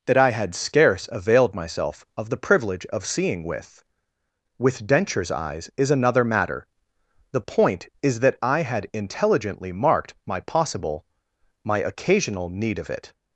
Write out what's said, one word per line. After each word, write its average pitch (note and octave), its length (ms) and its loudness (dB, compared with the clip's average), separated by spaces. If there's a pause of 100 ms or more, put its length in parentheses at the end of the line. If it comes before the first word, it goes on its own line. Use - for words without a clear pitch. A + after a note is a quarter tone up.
That B2+ 100 4
I C3 140 6
had G#2+ 240 -4
scarce C#3 560 2
availed A2+ 420 4
myself E2 540 -6 (100)
of A2+ 140 -6
the B2+ 120 -6
privilege G#2+ 440 0
of G#2 180 -6
seeing C#3 380 -4
with D#2+ 400 -8 (760)
with A#2+ 300 -2
Densher's C#3 420 0
eyes D#2 480 -6
is C3+ 140 2
another B2 320 4
matter; F#2+ 420 0 (680)
the B2+ 80 0
point C3 460 0 (140)
is B2+ 200 0
that B2+ 200 4
I C#3 220 0
had A2+ 300 -4
intelligently G#2+ 800 -2
marked G#2 440 0 (100)
my F#2+ 140 -4
possible, F2 680 -4 (580)
my G#2 200 0
occasional G2+ 680 -2
need G2 300 -4
of E2 100 -10
it. - 240 -10 (220)